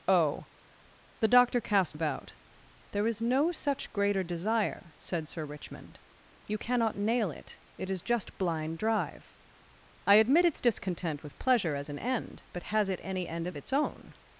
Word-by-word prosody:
"Oh!..." - - +3 0.7
The 220 - +4
doctor 245 +1 +6
cast 190 -9 +1
about. 150 -3 -3 0.6
"There 205 +2 +1
is 230 -1 -1
no 265 +8 +3
such 290 -5 -2
greater 200 -2 +2
desire," 180 -1 -2
said 165 -4 -3
Sir 155 -3 -4
Richmond. 150 0 -11 0.5
"You 215 +1 -2
cannot 230 -2 0
nail 215 -3 +1
it. - - -11 0.2
It 190 - -4
is 190 -3 -1
just 240 -3 -1
blind 165 -3 -1
drive. 220 +2 -1 0.7
I 200 - +8
admit 265 +11 +6
its 340 -4 +3
discontent 180 - 0
with 145 - -11
pleasure 215 - +2
as 140 +1 -5
an 145 0 -5
end 250 - -3
but 175 - -6
has 210 -2 +1
it 185 - -2
any 185 -2 -3
end 165 +1 -4
of 180 - -6
its 145 - -5
own? 285 +3 -1
200 Hz, 165 wpm, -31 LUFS, 170-230 Hz, 0.7 s, I